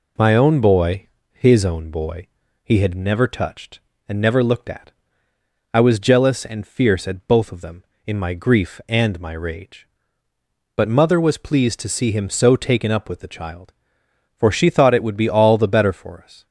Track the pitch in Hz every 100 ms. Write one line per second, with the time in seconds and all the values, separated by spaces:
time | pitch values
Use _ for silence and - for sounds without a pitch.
0 | _ - 110 110 143 156 107 92 85 98
1 | _ _ _ _ 127 117 95 82 80 80
2 | 78 85 85 _ _ _ _ 110 98 90
3 | 95 104 127 - 78 - - - _ _
4 | - 101 110 127 120 123 - 80 _ _
5 | _ _ _ _ _ _ _ 113 123 110
6 | 98 123 131 123 - 110 - - 123 95
7 | - 92 - 117 107 90 87 87 _ _
8 | - 104 90 90 127 117 87 - - 113
9 | 113 87 80 80 85 82 87 - _ _
10 | _ _ _ _ _ _ _ - 107 120
11 | 160 170 160 - - 147 123 - 107 -
12 | 120 104 98 - 123 127 - 120 107 107
13 | - 87 90 - 82 85 92 _ _ _
14 | _ _ _ _ 110 - 170 - 131 120
15 | 113 101 110 107 110 110 104 110 104 -
16 | 87 87 _ - _